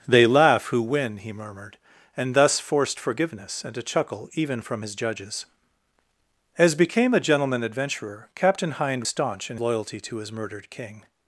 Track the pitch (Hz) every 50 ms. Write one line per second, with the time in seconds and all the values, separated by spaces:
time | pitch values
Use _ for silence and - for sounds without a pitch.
0 | _ - 120 120 117 113 127 143 160 156 123 107 - - - 120 113 113 139 147
1 | 139 113 107 98 98 110 101 107 107 104 101 98 101 101 - _ _ _ _ _
2 | _ _ _ - 127 131 123 139 143 147 - - - - 156 143 135 - - -
3 | - 143 110 - 165 160 - 98 98 90 - - - 123 110 123 113 - - 170
4 | 151 - 110 101 120 - - 160 160 139 131 113 - - 123 110 107 107 101 104
5 | 120 113 110 - 98 104 - - - _ _ _ _ _ _ _ _ _ _ _
6 | _ _ _ _ _ _ _ _ _ _ _ - 170 175 151 151 175 165 - 226
7 | 240 254 247 185 - 156 151 143 143 135 127 120 117 113 107 131 139 139 - -
8 | - 104 104 107 113 _ _ - - 185 196 - 190 165 135 - 151 139 131 127
9 | 113 - - - 147 123 101 95 - - 123 113 117 120 117 110 104 - - 104
10 | - - 120 110 107 104 110 110 110 98 107 101 98 _ - - 123 104 107 107
11 | - _ _ _ _